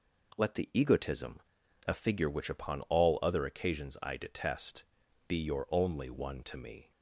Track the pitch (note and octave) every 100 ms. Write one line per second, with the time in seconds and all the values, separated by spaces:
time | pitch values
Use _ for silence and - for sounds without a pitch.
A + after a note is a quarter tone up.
0 | _ _ _ - G#2+ - - A2+ C#3+ A2
1 | - C#2+ B1 C#2 _ _ _ _ - F#2
2 | A#2 G#2 D2+ D2 - D#2 - C#2+ - E2
3 | E2+ D#2 E2+ F2 C#2 - F#2 D2+ C#2+ -
4 | C#2 C2 - - D#2+ C2+ - - _ _
5 | _ _ _ E2+ D#2 C#2+ - F2 F2+ D2+
6 | B1+ B1+ C#2 C2+ - C2+ A#1+ A1 - _